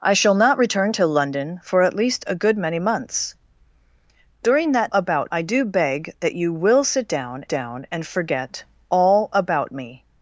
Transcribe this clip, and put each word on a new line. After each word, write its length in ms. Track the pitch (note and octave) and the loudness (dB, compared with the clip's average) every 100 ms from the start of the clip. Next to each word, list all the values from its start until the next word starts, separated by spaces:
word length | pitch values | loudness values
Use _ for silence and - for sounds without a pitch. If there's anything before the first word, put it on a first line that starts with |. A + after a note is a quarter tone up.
I 100 | - | 2
shall 200 | G3+ G#3 | 2 4
not 240 | G3 A#3+ C4+ | 4 4 4
return 360 | A#3+ G3 G3+ | 0 0 -2
to 120 | G#3 | 2
London 540 | E3+ D3 C#3 C#3 C#3+ F3+ | 2 2 0 -2 -6 -10
for 200 | - F#3 | 0 2
at 100 | F#3 | 2
least 300 | G3+ B3 - | 2 -2 -2
a 100 | - | -6
good 220 | F3+ G#3 G#3+ | 0 0 0
many 220 | E3 E3 | -2 -2
months. 560 | F#3+ A#3 B3+ - - - _ _ _ _ _ _ _ _ _ _ | -2 -2 -4 -8 -8 -12 _ _ _ _ _ _ _ _ _ _
During 300 | A3+ C#4+ E4 | 0 2 2
that 200 | B3+ G#3+ | 0 2
about 400 | G3 F#3 D#3 - | 0 0 -2 0
I 120 | E3+ | -4
do 220 | E3 B3 | -2 -2
beg 500 | A#3 F#3 D3 C#3 D#3+ - | 0 0 0 -2 -8 -4
that 140 | E3+ | -4
you 180 | F3 E3+ | -2 -2
will 320 | E3 F#3+ B3+ | 0 4 4
sit 240 | C4+ C4+ A#3 | 4 -2 -2
down 360 | D3 B2 B2+ - | -4 -4 -10 -4
down 380 | C#3+ A#2+ B2 - | -4 -4 -10 -8
and 160 | E3+ D#3+ | -8 -4
forget 560 | F3+ E3 C3+ C3 - - _ _ | -6 -2 -4 -4 -12 -20 _ _
all 400 | F3+ F#3 G3+ G#3+ | 2 4 4 2
about 400 | G3+ F3+ D#3 C3 | -2 0 -2 -2
me. 320 | C3+ A#2+ B2+ _ _ | -8 -12 -16 _ _